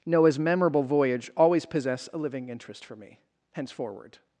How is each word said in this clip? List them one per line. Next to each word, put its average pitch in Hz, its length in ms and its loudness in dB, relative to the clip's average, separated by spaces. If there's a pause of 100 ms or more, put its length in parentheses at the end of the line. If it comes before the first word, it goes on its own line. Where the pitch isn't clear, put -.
Noah's 160 340 4
memorable 165 420 2
voyage 131 560 0
always 165 300 4
possess 127 440 -4
a 170 60 -10
living 131 320 -8
interest 117 340 -14
for 120 120 -18
me, 104 240 -20 (320)
henceforward. 113 680 -10 (240)